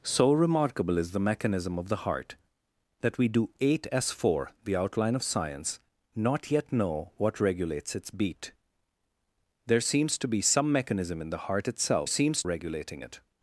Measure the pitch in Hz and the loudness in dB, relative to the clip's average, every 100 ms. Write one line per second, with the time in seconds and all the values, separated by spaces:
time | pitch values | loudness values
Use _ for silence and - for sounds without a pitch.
0 | - - 135 151 170 160 147 - 90 87 | -2 4 4 6 4 2 0 0 0 0
1 | 85 98 101 107 113 95 90 87 90 104 | 0 0 0 0 0 -2 -2 -6 -4 -4
2 | 101 69 - - _ _ _ _ _ _ | -2 -4 -6 -18 _ _ _ _ _ _
3 | 117 - 120 113 110 _ 139 156 - 127 | -4 0 2 2 0 _ 0 0 0 -2
4 | - - 110 76 67 _ - 92 95 - | -2 0 0 0 -4 _ -2 0 0 0
5 | 110 127 - 107 78 71 - - _ _ | 0 0 -2 -2 -4 -6 -8 -8 _ _
6 | _ 113 113 147 - 147 - 127 95 78 | _ 0 0 0 0 0 2 2 2 0
7 | - - 104 - 101 90 82 73 - 98 | -6 0 -2 4 2 2 -2 -4 -6 -8
8 | - 98 101 - - _ _ _ _ _ | -8 -2 -2 -2 -16 _ _ _ _ _
9 | _ _ _ _ _ _ - 117 - 143 | _ _ _ _ _ _ 0 2 4 0
10 | 151 - 131 107 - 143 147 143 123 101 | 0 -2 0 0 2 2 4 0 0 -2
11 | 87 82 80 82 - 98 123 - - 98 | -2 -4 -6 -6 -2 -2 -2 -4 0 0
12 | 73 - 147 156 90 82 82 80 73 71 | 2 0 0 0 -2 -4 -4 -6 -8 -12
13 | 65 - _ _ | -14 -16 _ _